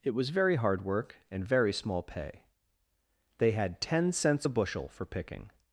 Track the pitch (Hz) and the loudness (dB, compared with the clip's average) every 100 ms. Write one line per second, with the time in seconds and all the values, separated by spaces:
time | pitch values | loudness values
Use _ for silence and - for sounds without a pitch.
0 | 139 117 131 180 190 160 113 95 95 101 | -2 -2 -2 0 2 2 2 0 0 -2
1 | 113 - _ 95 92 131 110 95 110 90 | -2 -16 _ -6 2 4 4 0 -2 -4
2 | - 90 73 - _ _ _ _ _ _ | -4 -10 -10 -12 _ _ _ _ _ _
3 | _ _ _ _ 113 107 98 87 - 160 | _ _ _ _ 2 2 -2 -4 -2 2
4 | 180 175 151 147 147 117 95 - 67 - | 2 2 2 2 2 0 0 -2 -8 -10
5 | 92 95 - - 104 _ _ | -8 -8 -8 -12 -14 _ _